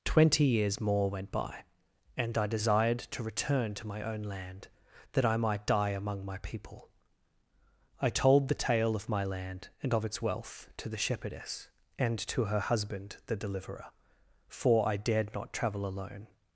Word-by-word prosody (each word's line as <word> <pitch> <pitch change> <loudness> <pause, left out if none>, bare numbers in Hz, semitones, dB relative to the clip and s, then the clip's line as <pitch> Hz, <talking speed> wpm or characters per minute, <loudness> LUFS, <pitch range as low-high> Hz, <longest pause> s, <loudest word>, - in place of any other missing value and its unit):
"Twenty 155 -1 +7
years 105 -6 +2
more 100 -2 +2
went 100 0 -7
by, - - -4 0.5
and 115 -2 -1
I 105 -1 +2
desired 110 +2 +3
to 120 - -6
return 110 +1 0
to 110 - -8
my 105 0 -6
own 110 -1 -4
land 95 -2 -8 0.5
that 130 - +4
I 110 -1 +4
might 105 -2 0
die 105 -1 +3
among 100 0 -4
my 95 -1 -6
people. 110 -1 -11 1.1
I - - +3
told 135 +1 +6
the 145 - +2
tale 115 -2 +2
of 110 +2 -6
my 100 -3 +1
land 95 -1 -6
and 130 -4 0
of 110 -1 +3
its 110 - -3
wealth - - -4
to - - -6
the - - -6
Shepherdess - - -3 0.3
and 115 -3 +2
to 120 +2 0
her 105 0 +1
husband 105 -2 -2
the 115 - 0
Deliverer, 100 -2 -7 0.6
for 115 -3 +4
I 105 -1 +1
dared 110 0 0
not 105 +4 -7
travel 100 -4 -1
alone. 100 +2 -7
105 Hz, 170 wpm, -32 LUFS, 100-115 Hz, 1.1 s, Twenty